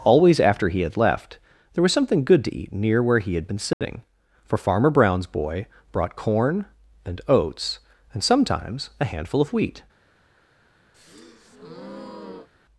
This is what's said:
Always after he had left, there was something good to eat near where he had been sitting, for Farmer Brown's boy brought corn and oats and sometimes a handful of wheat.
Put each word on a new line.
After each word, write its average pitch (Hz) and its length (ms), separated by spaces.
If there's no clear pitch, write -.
Always 156 360
after 98 300
he 90 120
had 82 160
left, 104 400
there 170 80
was 180 120
something 240 320
good 156 200
to - 100
eat - 180
near 110 300
where 120 160
he 95 160
had 82 120
been 101 120
sitting, - 420
for - 140
Farmer 101 320
Brown's 98 380
boy 80 400
brought 87 260
corn 127 520
and 90 220
oats 92 520
and 101 100
sometimes 98 680
a 143 40
handful 87 360
of 139 100
wheat. - 320